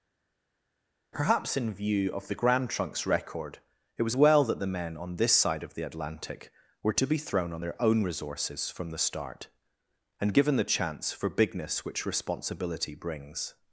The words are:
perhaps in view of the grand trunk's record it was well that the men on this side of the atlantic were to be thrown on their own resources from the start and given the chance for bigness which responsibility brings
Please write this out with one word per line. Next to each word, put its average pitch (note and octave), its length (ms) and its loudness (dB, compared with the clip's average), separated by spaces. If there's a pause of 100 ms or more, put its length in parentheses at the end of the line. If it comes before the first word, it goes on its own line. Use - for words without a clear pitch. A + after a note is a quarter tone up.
(1120)
perhaps F3+ 420 2
in A#2 160 0
view G2+ 400 2
of - 140 -6
the - 80 -2
grand B2+ 360 2
trunk's - 360 -2
record E2 540 -2 (360)
it B2 60 -2
was A2+ 140 0
well D3 300 8
that G#2 140 0
the F#2+ 80 -2
men F2 320 -4
on F2 180 -6
this A2 160 2
side D#2+ 300 2
of D#2+ 100 -10
the E2 100 -6
atlantic D#2 720 -6 (300)
were G#2+ 100 2
to C3 140 2
be D3+ 100 0
thrown F2+ 380 0
on D#2+ 80 -6
their E2 200 -6
own A2+ 220 6
resources D2 680 -4
from E2+ 220 -8
the D#2+ 80 -6
start - 480 -4 (720)
and G#2 140 0
given C#3 220 6
the G#2+ 80 2
chance - 480 -2
for - 180 -2
bigness F2 540 0
which - 200 -6
responsibility E2+ 920 -4
brings D2 580 -8 (180)